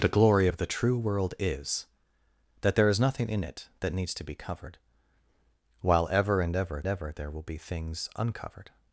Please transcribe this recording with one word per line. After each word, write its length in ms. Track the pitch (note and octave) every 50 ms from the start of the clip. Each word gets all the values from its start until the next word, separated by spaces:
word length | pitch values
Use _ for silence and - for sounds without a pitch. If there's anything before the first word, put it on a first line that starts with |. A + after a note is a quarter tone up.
The 80 | G#2+ F#2
glory 380 | - G#2 A2 A2 G#2 G2 F#2+
of 100 | F2+ E2+
the 100 | - F2
true 320 | - - - - A#2+ B2+
world 360 | A#2+ A2+ G#2+ G2+ G2+ F#2+ F2+ -
is, 480 | - G2+ F2+ C#2+ C2+ C#2+ - - - - _ _ _ _ _ _ _ _ _ _ _ _ _ _ _
that 140 | - G2+ -
there 120 | - G#2+
is 140 | G#2 G2+ G2
nothing 260 | B2 C3+ - - A#2+
in 160 | A2 A2 G#2 E2+
it 240 | D2 - - - _ _ _
that 100 | - F2+
needs 220 | D#2+ F#2+ F#2 - -
to 100 | - D2+
be 100 | D2 D2
covered, 440 | - - - F2 - - - - _ _ _ _ _ _ _ _ _ _ _ _ _ _ _ _ _ _ _ _ _
while 260 | - F#2 E2+ E2+ E2+ -
ever 300 | F#2 G2 G2 G2+ G2+ F#2
and 160 | F2 E2+ E2+
ever 260 | F#2 F#2+ F2 D2+ D2 D2+
ever 260 | F#2+ G2+ F2+ D#2 D2+ D2
there 160 | - D2 D2
will 100 | D2+ D#2
be 160 | D#2+ - D#2+
things 540 | D#2 - - F2+ E2 D#2+ D#2+ D#2+ - - - -
uncovered. 540 | - A2+ A#2 A2 - - - _ - - - _ _ _ _